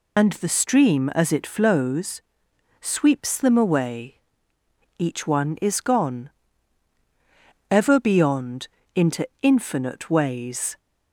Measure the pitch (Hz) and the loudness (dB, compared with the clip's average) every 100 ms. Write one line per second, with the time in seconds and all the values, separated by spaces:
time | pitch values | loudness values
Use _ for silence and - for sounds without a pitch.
0 | _ 208 214 - 170 - - 262 269 143 | _ 0 0 0 -4 -4 0 4 4 2
1 | 135 - 165 147 - - 220 170 127 139 | 0 0 0 -2 -4 -2 2 2 0 -4
2 | 190 - _ _ _ _ _ _ - - | -6 -12 _ _ _ _ _ _ -10 0
3 | 294 285 - - 262 240 220 147 123 117 | 2 2 -4 -2 2 2 2 0 -2 -8
4 | 123 _ _ _ _ _ _ _ _ - | -14 _ _ _ _ _ _ _ _ -6
5 | 170 - - 147 143 156 202 - - 247 | -6 -6 -2 -2 -2 -4 -4 -4 0 0
6 | 147 123 131 _ _ _ _ _ _ _ | 0 -6 -14 _ _ _ _ _ _ _
7 | _ _ _ _ _ _ _ 202 220 277 | _ _ _ _ _ _ _ 2 4 2
8 | 233 190 147 135 123 127 - _ _ - | 4 4 2 0 -6 -12 -14 _ _ 0
9 | 170 - - _ 277 262 - 139 127 - | 0 0 -10 _ 2 2 0 -6 -6 -8
10 | - 160 143 123 123 123 - - _ _ | -2 0 0 -6 -10 -8 -10 -10 _ _
11 | _ | _